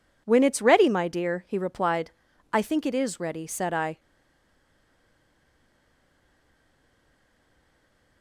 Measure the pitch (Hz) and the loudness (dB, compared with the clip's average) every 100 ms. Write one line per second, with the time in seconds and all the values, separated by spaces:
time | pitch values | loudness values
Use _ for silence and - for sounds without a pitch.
0 | _ _ - 240 269 - 214 359 339 196 | _ _ 2 4 4 2 4 6 6 2
1 | 175 175 175 180 - 196 180 - 180 170 | -2 -4 -4 -4 -6 -6 -6 -2 -2 -2
2 | 165 _ _ _ _ 220 208 311 277 247 | -4 _ _ _ _ -4 -2 -2 -2 -2
3 | 262 175 170 160 160 - 180 165 160 160 | -4 -6 -8 -8 -10 -6 -4 -2 -4 -6
4 | _ _ _ _ _ _ _ _ _ _ | _ _ _ _ _ _ _ _ _ _
5 | _ _ _ _ _ _ _ _ _ _ | _ _ _ _ _ _ _ _ _ _
6 | _ _ _ _ _ _ _ _ _ _ | _ _ _ _ _ _ _ _ _ _
7 | _ _ _ _ _ _ _ _ _ _ | _ _ _ _ _ _ _ _ _ _
8 | _ _ | _ _